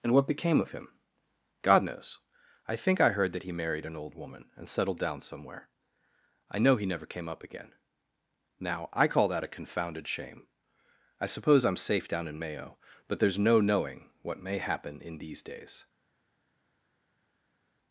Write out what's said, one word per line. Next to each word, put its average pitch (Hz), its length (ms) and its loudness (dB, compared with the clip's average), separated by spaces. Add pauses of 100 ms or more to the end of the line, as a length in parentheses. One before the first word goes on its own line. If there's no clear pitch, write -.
"And 120 100 4
what 135 140 6
became 151 320 2
of - 120 -2
him?" - 260 -12 (640)
"God 98 220 8
knows. - 380 -8 (460)
I 113 120 -4
think 185 240 2
I 127 80 8
heard 98 240 2
that 92 100 -6
he 90 80 -6
married 82 320 -4
an 80 140 -8
old 76 160 -10
woman 65 420 -14
and - 140 -12
settled 95 280 0
down 78 220 -2
somewhere. 73 480 -12 (840)
I - 80 -4
know 123 200 6
he 101 80 -2
never 85 180 -4
came 85 240 -8
up 82 160 -8
again. - 320 -16 (800)
Now, 85 360 -4
I 139 140 4
call 110 200 4
that 85 160 -2
a - 120 -10
confounded 82 520 -6
shame. - 400 -10 (720)
I 101 60 -2
suppose 123 400 4
I'm 92 100 4
safe 101 320 0
down 85 200 -4
in 76 100 -8
Mayo, 76 400 -8 (300)
but 101 120 -4
there's 98 180 4
no 110 220 6
knowing 90 500 0 (120)
what 85 180 -6
may 95 180 -4
happen 76 440 -6
in 82 160 -10
these 78 240 -12
days." - 420 -12 (2000)